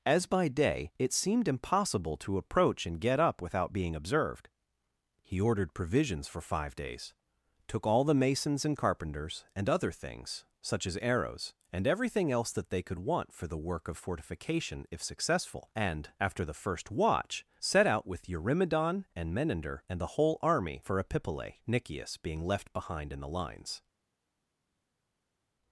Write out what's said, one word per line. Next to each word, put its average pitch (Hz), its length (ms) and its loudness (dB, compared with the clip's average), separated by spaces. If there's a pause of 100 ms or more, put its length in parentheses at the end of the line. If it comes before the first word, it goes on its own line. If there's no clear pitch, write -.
As 165 200 6
by 185 220 2
day 117 500 2
it 127 160 2
seemed 214 340 2
impossible 120 680 0
to 98 220 -2
approach 156 480 2
and 85 120 -4
get 123 200 2
up 165 200 2
without 87 360 -2
being 87 220 0
observed, 82 520 -2 (760)
he 92 200 -2
ordered 101 320 2
provisions 92 520 0
for - 160 -8
five 73 320 -4
days, 64 400 -8 (540)
took - 180 -4
all 117 200 6
the 156 80 4
masons 139 500 2
and 151 140 0
carpenters, 78 680 -2 (100)
and 98 140 -2
other 139 240 0
things, - 540 -12 (160)
such - 240 -4
as 90 120 -2
arrows, 104 560 -2 (160)
and 95 160 -2
everything 190 460 2
else 117 200 2
that - 180 -4
they 92 120 0
could 87 180 -6
want 131 340 -2
for - 120 -8
the 78 120 -4
work 85 320 -4
of 78 80 -6
fortification 90 920 -6
if 82 140 -8
successful, - 720 -2
and, 85 420 0
after 95 280 0
the 76 80 -6
first - 360 -4
watch, 135 560 0 (140)
set 202 260 4
out 107 220 2
with 90 200 -6
Eurymedon 156 760 2 (100)
and 82 200 -2
Menander 87 560 -2
and 90 100 -2
the 82 160 -2
whole 156 260 4
army 98 420 2
for 95 180 0
Epipolae, 67 560 -4 (100)
Nicias 92 480 -2
being 80 280 -6
left 98 280 -2
behind 76 400 -6
in 69 80 -6
the 71 80 -8
lines. 71 540 -6 (1900)